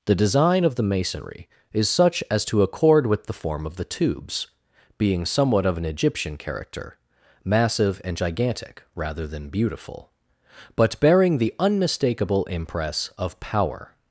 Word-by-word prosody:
The 105 - +4
design 150 - +4
of 165 -7 +2
the 120 - -1
masonry 95 -3 -3 0.3
is 110 0 +2
such 175 - +4
as 105 0 +2
to 105 -2 +3
accord 155 - +4
with 105 -2 -1
the - - -7
form 80 -1 -6
of 80 - -11
the 90 -2 -6
tubes, - - -3 0.5
being 95 -5 0
somewhat 110 -1 +3
of 90 -3 +1
an 85 - -5
Egyptian 75 -1 -2
character, - - -10 0.5
massive 105 -1 +2
and 90 -2 -6
gigantic 95 +7 -4
rather 80 0 -6
than 75 -1 -11
beautiful, 110 +6 -5 0.7
but 115 -1 +2
bearing 175 +2 +6
the 115 -3 0
unmistakable 150 - +1
impress 80 -3 -4
of - - -6
power. - - -3
105 Hz, 150 wpm, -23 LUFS, 85-125 Hz, 0.7 s, bearing